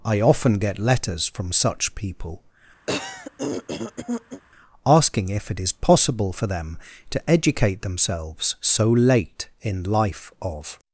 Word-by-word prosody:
I 110 -2 0
often 125 -3 +4
get 100 -1 -3
letters 110 -7 +1
from 90 -3 -8
such 90 - +2
people, 95 -3 -11 2.4
asking 135 -9 +5
if 105 +1 -6
it - - -6
is 95 0 0
possible 110 - +3
for 115 - -3
them 85 -4 -7 0.3
to - - -5
educate 145 - +2
themselves 90 -5 -1
so 110 +1 +4
late 120 -1 +3
in 95 -5 -5
life. 105 -2 -1
Of 75 -5 -9
105 Hz, 120 wpm, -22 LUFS, 90-120 Hz, 2.4 s, asking